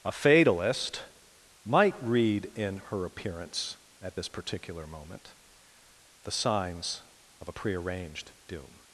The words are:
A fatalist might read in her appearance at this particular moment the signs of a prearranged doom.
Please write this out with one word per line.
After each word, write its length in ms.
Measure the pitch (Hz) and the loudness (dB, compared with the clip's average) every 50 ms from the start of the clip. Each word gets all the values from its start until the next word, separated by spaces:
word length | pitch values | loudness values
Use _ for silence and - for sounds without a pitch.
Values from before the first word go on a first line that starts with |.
| - | -4
A 80 | 95 | -6
fatalist 920 | - - - 147 147 165 160 131 95 85 90 113 135 - - - - - - - - - - - - - - - - - - | -6 4 6 8 10 10 10 8 6 4 2 0 0 0 -4 -6 -6 -10 -12 -14 -20 -20 -20 -20 -20 -20 -20 -20 -20 -14 -4
might 300 | 104 123 175 208 196 - - | 2 4 6 6 4 2 -2
read 500 | 131 113 120 120 117 110 104 101 - - - | -2 2 4 4 6 4 4 2 -2 -4 -6
in 260 | 113 107 98 98 95 - - | -4 -4 -4 -4 -6 -8 -6
her 160 | 107 98 90 | -4 -4 -4
appearance 720 | 85 - - - 107 85 85 87 78 - - - - - - - - - - | -4 -8 -8 -8 -8 -6 -6 -10 -6 -6 -6 -6 -6 -10 -14 -20 -20 -20 -12
at 160 | 98 92 - | -12 -8 -8
this 140 | 92 87 - | -8 -8 -8
particular 580 | - - - - - 90 - - 87 85 78 | -10 -10 -8 -6 -8 -8 -8 -10 -10 -10 -10
moment 480 | 76 80 78 76 80 90 - - - - - - - - - - - - - - - - - - - - - - | -12 -12 -14 -14 -14 -16 -16 -16 -18 -20 -20 -20 -20 -20 -20 -20 -20 -20 -20 -20 -20 -20 -20 -20 -20 -20 -14 -10
the 60 | - | -6
signs 720 | - - - 127 107 101 92 90 87 85 85 - - - - - - - - - - - | -4 -2 0 2 2 2 0 -2 -6 -6 -8 -8 -8 -10 -12 -20 -20 -20 -20 -20 -20 -14
of 80 | - 87 | -14 -12
a 40 | |
prearranged 800 | - - - 110 95 90 87 90 90 92 90 78 78 - - - - - - - | -12 -4 -4 -2 -2 -2 -4 -4 -6 -6 -8 -10 -12 -14 -14 -14 -20 -20 -16 -14
doom. 300 | 92 78 65 - - - - - | -14 -14 -14 -16 -20 -20 -20 -20